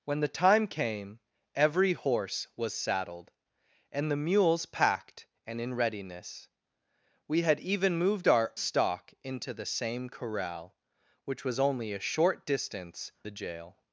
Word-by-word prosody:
When 145 Hz, 0 st, -1 dB
the 150 Hz, -, +2 dB
time 200 Hz, +8 st, +5 dB
came 105 Hz, -, -4 dB, 0.4 s
every 170 Hz, +6 st, +5 dB
horse 120 Hz, -, -1 dB
was 115 Hz, -3 st, -3 dB
saddled 85 Hz, -2 st, -3 dB, 0.6 s
and 145 Hz, +2 st, -2 dB
the 145 Hz, -, +2 dB
mules 165 Hz, +1 st, +3 dB
packed -, -, 0 dB, 0.2 s
and 115 Hz, +1 st, -7 dB
in 120 Hz, +2 st, -4 dB
readiness. 105 Hz, -7 st, -4 dB, 0.8 s
We 160 Hz, +2 st, +2 dB
had 155 Hz, -3 st, +3 dB
even 190 Hz, -2 st, +1 dB
moved 185 Hz, +2 st, +1 dB
our 115 Hz, -1 st, +5 dB
stock -, -, 0 dB
into 130 Hz, -1 st, -6 dB
the -, -, -9 dB
same 120 Hz, +1 st, -2 dB
corral, 95 Hz, -8 st, -6 dB, 0.5 s
which 135 Hz, 0 st, -6 dB
was 125 Hz, -2 st, -2 dB
only 130 Hz, -6 st, +1 dB
a 100 Hz, -, -5 dB
short 170 Hz, -, +2 dB
distance 100 Hz, -11 st, -4 dB
the 105 Hz, -, -9 dB
jail. 85 Hz, -4 st, -9 dB
125 Hz, 140 wpm, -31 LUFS, 105-160 Hz, 0.8 s, time